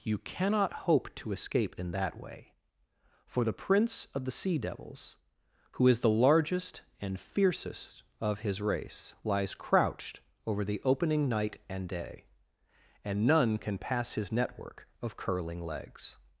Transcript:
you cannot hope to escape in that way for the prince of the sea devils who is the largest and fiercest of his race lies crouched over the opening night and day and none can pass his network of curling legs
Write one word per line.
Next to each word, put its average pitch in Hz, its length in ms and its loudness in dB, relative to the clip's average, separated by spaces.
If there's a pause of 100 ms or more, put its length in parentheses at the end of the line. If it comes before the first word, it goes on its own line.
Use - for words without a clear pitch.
you 107 140 0
cannot - 720 -2
hope 151 260 4
to - 160 -8
escape - 480 -2
in 90 120 -4
that 95 280 -2
way - 360 -14 (720)
for 123 160 0
the 110 180 -2
prince 214 540 2
of 131 100 -4
the 127 60 -2
sea 180 260 0
devils - 600 -8 (560)
who 127 140 4
is 123 120 6
the 120 100 4
largest 151 720 4 (180)
and 95 200 -2
fiercest - 800 -2 (180)
of 107 200 0
his 101 220 -2
race - 520 -4 (100)
lies 101 300 0
crouched - 680 0 (260)
over 104 180 0
the 104 180 -2
opening 147 460 2
night 107 400 -2
and 95 180 -4
day 87 380 -8 (800)
and 104 220 2
none 127 320 4
can 101 180 -2
pass 123 360 -2
his 104 180 -2
network - 560 -4 (160)
of 120 140 -6
curling 85 440 -4
legs - 560 -8 (220)